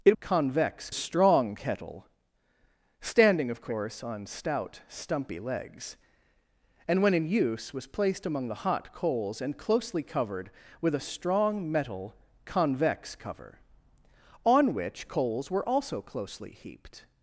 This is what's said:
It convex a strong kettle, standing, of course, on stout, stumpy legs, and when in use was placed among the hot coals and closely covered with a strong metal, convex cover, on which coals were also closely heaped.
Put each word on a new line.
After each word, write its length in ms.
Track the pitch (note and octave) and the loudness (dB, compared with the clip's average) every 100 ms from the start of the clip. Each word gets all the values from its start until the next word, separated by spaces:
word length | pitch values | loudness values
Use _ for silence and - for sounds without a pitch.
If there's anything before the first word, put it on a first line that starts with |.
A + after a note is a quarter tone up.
It 140 | - G#3+ | 6 4
convex 680 | - F3+ C#3 C3+ C3+ - - | 0 0 2 0 0 -4 -10
a 40 | |
strong 600 | - - E3 G3 D#3+ A2+ | -8 -4 4 6 6 2
kettle, 520 | G#2 B2+ G2 E2 F2+ - _ _ _ _ _ _ _ _ _ | -4 -6 -6 -8 -14 -18 _ _ _ _ _ _ _ _ _
standing, 480 | - - A3 F3 B2 | 2 6 6 6 0
of 120 | A#2 | -4
course, 420 | - A2 G#2 - | -4 -4 -4 -6
on 240 | A#2+ G#2+ G2+ | -8 -8 -10
stout, 540 | - E3 C#3 F#2+ - - | -8 -4 -4 -4 -12 -18
stumpy 500 | - - D3+ C3 E2+ | -16 -4 -4 -4 -6
legs, 580 | A#2 A2+ - A#2 - - _ _ _ _ _ _ _ _ - | -4 -6 -6 -14 -16 -16 _ _ _ _ _ _ _ _ 0
and 120 | F#3 | 4
when 140 | G3+ | 4
in 140 | F3 D#3+ | 4 2
use 440 | A3 C3 A2+ - | 2 2 0 -6
was 140 | C3 - | -10 -8
placed 400 | - G3+ F#3 F#3 | -2 0 0 -4
among 220 | C#3+ B2 | -4 -4
the 60 | |
hot 380 | G#2 F#3+ D3 - | -4 -2 -2 -4
coals 480 | - E3+ B2 G2+ A2 | -4 -2 0 -2 -4
and 160 | C3 C#3+ | -6 -6
closely 460 | - A3+ - E3+ | 2 2 2 -6
covered 480 | C#3+ D3+ A2 F#2+ F#2+ - - - | -2 -2 -2 -4 -8 -16 -20 -2
with 140 | E3 | 0
a 60 | C#3+ | 0
strong 680 | - - F3 F#3+ G#3+ G#3 E3 | -4 -6 0 2 2 0 -2
metal, 440 | D#3 B2+ F#2+ G2 - _ _ | -2 -2 -8 -10 -14 _ _
convex 680 | - - D#3 C3 D#3 G2 - | -4 2 2 4 2 0 -8
cover, 460 | - A2 D#2+ A1 - _ - _ _ _ _ - - | -12 -12 -12 -14 -20 _ -20 _ _ _ _ -20 -2
on 300 | A3+ C4 C#4 | 4 6 6
which 320 | A2+ F2+ - - | 2 -4 -6 -6
coals 420 | E3 B2 A2+ C#3 | -2 0 -2 -2
were 200 | F#3+ - | -2 0
also 320 | C4 - A2 | 0 0 -8
closely 500 | - B2+ G2+ - F#2+ | -6 -8 -8 -10 -14
heaped. 540 | - G2 A#1 - - - _ | -14 -16 -16 -20 -20 -20 _